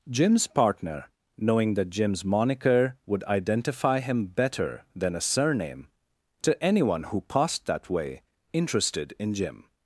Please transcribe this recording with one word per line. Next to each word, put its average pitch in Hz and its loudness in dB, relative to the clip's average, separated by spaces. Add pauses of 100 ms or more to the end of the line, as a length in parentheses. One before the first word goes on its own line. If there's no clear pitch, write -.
Jim's 180 4
partner 92 0 (320)
knowing 110 2
that 95 0
Jim's 98 0
moniker 127 2
would 101 -2
identify 113 0
him 123 -2
better 90 -2 (100)
than 90 -2
a 82 -6
surname 92 -2 (560)
to - 2
anyone 143 2
who 98 -4
passed - -2
that - -4
way 73 -4 (320)
interested 104 -2
in 107 -2
Jim. 78 -6 (200)